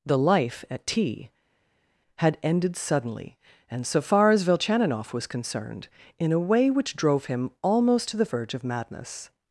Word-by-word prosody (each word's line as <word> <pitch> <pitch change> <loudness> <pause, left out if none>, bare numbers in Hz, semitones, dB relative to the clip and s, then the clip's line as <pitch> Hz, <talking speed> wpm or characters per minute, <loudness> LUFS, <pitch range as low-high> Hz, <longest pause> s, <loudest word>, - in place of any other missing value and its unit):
The 145 - +1
life 140 - +2
at - - -10
T, - - -2 0.9
had 160 -2 +2
ended 175 +3 0
suddenly, 130 -10 -4 0.3
and 120 +1 -7
so 160 +6 +1
far 205 +7 +5
as 215 -3 +4
Velchaninoff 180 - +1
was 120 -2 -5
concerned, 120 -2 -8 0.3
in 165 -1 0
a 165 - +3
way 225 +10 +3
which 275 0 -1
drove 145 -3 +1
him 125 0 -4
almost 240 +4 +3
to 220 - -7
the 225 - +2
verge 120 - -6
of 130 - -7
madness. 120 -2 -8
160 Hz, 165 wpm, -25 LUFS, 125-205 Hz, 0.9 s, far